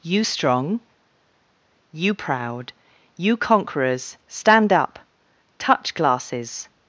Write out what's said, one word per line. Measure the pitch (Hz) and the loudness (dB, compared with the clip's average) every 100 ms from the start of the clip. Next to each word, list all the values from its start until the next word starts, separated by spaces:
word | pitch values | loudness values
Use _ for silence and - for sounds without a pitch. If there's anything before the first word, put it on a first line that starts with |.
You | 165 196 | 0 -2
strong, | 220 - 147 127 143 226 _ _ _ _ _ _ _ _ _ _ _ | 0 -2 0 0 0 -6 _ _ _ _ _ _ _ _ _ _ _
you | 156 190 | -4 -2
proud, | 202 - 131 120 120 123 _ _ _ _ | -2 -4 -4 -4 -8 -12 _ _ _ _
you | - 190 233 | -4 -2 0
conquerors, | - 220 - 151 131 127 - - _ | 2 2 2 0 0 0 -6 -18 _
stand | - - 220 208 | 0 4 6 6
up! | 180 - - _ _ _ _ _ _ | 2 2 -8 _ _ _ _ _ _
Touch | - 262 - | 0 0 0
glasses | - 151 127 - 123 117 - - _ | -2 0 0 -4 -10 -10 -14 -18 _